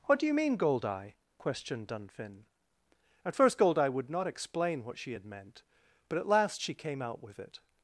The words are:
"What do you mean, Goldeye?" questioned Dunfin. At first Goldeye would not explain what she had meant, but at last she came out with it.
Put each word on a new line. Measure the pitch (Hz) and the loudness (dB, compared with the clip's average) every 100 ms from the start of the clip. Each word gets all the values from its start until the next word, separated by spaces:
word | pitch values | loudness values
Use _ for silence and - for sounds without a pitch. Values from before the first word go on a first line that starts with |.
"What | - 277 | 4 4
do | |
you | 302 | 4
mean, | 294 311 220 | 2 2 2
Goldeye?" | 170 127 107 95 101 _ _ _ | 2 2 -2 -6 -10 _ _ _
questioned | 151 135 - 123 107 | -6 -6 -8 -10 -8
Dunfin. | 110 101 - 107 98 107 _ _ _ _ _ _ _ | -10 -10 -14 -14 -14 -20 _ _ _ _ _ _ _
At | 180 | -8
first | - 262 - | 4 4 8
Goldeye | 190 156 139 | 4 6 2
would | 131 127 | 0 -4
not | 170 180 | -4 -4
explain | - - 170 175 151 | -6 -8 -2 -2 -2
what | 113 - | -8 -12
she | - | -10
had | 110 101 | -10 -10
meant, | 101 98 - _ _ _ _ _ | -14 -16 -20 _ _ _ _ _
but | 160 | -4
at | - | 4
last | 208 202 - | 4 4 -2
she | - | -8
came | 143 160 139 | -6 -6 -6
out | 120 - | -6 -8
with | 110 - | -12 -14
it. | - - _ _ | -16 -16 _ _